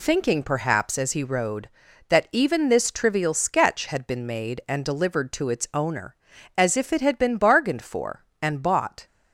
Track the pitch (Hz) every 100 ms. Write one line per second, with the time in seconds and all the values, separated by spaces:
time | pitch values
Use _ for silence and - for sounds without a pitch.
0 | - 349 262 160 135 131 127 107 - -
1 | 131 156 131 131 110 107 104 _ _ _
2 | _ 165 - 226 277 330 294 240 - -
3 | 233 202 170 160 - 320 330 - - 143
4 | 127 123 120 113 113 123 - 139 139 143
5 | 180 165 131 - 135 120 - 147 156 143
6 | - _ _ - - - 185 254 254 320
7 | 277 262 247 226 208 294 240 123 - 85
8 | 53 - _ _ 151 147 151 180 113 -
9 | - _ _